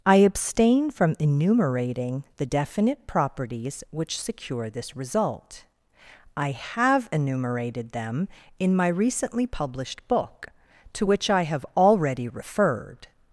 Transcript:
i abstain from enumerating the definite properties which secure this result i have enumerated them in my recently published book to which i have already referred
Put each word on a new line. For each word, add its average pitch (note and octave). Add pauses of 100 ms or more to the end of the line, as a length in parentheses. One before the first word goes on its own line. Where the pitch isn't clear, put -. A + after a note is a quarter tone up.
i G3
abstain A3+
from E3
enumerating C3+ (140)
the D3
definite E3+
properties B2+
which D#3
secure A#2+
this A#2
result C3+ (720)
i C#3+
have B3
enumerated B2
them A#2+ (320)
in F#3
my F3+
recently A#3
published C3
book - (440)
to G#3
which G3
i F#3
have D3 (120)
already D#3
referred A2+ (260)